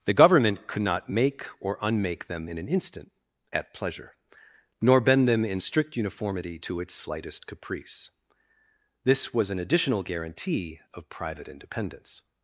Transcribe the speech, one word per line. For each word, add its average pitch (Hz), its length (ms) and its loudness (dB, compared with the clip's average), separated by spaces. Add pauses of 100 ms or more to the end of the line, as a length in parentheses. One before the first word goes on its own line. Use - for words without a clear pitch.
The 110 80 2
government 131 520 6
could - 160 -4
not 92 280 0
make 120 360 0 (140)
or 98 200 -4
unmake 104 460 0
them 82 220 -8
in 85 120 -8
an 92 120 -8
instant, - 420 -4 (400)
at - 220 -4
pleasure, - 400 -8 (680)
nor 127 220 6
bend 131 260 6
them 113 160 4
in 95 160 -2
strict 151 380 -2
uniformity 95 640 -4
to 87 240 -6
its - 140 -8
slightest 80 520 -8
caprice - 640 -10 (920)
this 131 300 2
was 104 160 0
an 92 80 -4
additional 104 440 0
guarantee 85 800 -6 (140)
of - 160 -16
private 78 360 -8
independence. - 760 -10 (200)